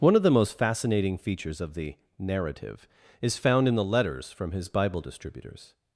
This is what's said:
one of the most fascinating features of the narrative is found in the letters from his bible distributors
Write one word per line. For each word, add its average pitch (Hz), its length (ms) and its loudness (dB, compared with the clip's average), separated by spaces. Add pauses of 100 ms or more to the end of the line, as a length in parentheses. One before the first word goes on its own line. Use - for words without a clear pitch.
one 175 140 6
of 214 80 4
the 185 80 6
most 113 260 4
fascinating 107 600 0
features 82 420 -6
of 78 140 -8
the 78 200 -8 (220)
narrative 90 720 -6 (340)
is 120 160 -2
found 131 300 4
in 120 80 2
the 110 80 2
letters 95 480 -2
from 85 200 -8
his 90 160 -6
bible 98 320 0
distributors - 760 -14 (200)